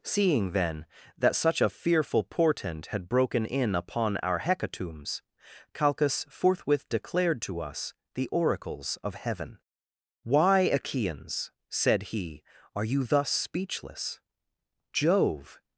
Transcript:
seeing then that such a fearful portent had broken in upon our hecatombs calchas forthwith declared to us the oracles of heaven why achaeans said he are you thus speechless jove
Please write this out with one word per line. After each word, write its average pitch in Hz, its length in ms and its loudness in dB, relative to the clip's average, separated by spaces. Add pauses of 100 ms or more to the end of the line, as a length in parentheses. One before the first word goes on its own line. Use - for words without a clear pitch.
seeing 147 480 2
then 82 340 0 (320)
that 120 180 4
such - 260 2
a 110 80 4
fearful 151 540 0
portent 98 640 0
had 90 220 -6
broken 123 360 2
in 117 300 0
upon 104 420 0
our 87 220 -2
hecatombs 87 840 -4 (520)
calchas 143 560 0
forthwith 185 600 0
declared 165 540 0
to 85 160 -6
us 76 340 -8 (220)
the 131 140 -2
oracles 92 760 -2
of 101 120 -4
heaven 98 440 -6 (640)
why 170 380 4
achaeans 98 920 -2 (180)
said 104 420 2
he 85 320 -4 (320)
are 104 100 -2
you 135 180 0
thus 143 300 2
speechless - 920 -6 (720)
jove 143 680 0 (160)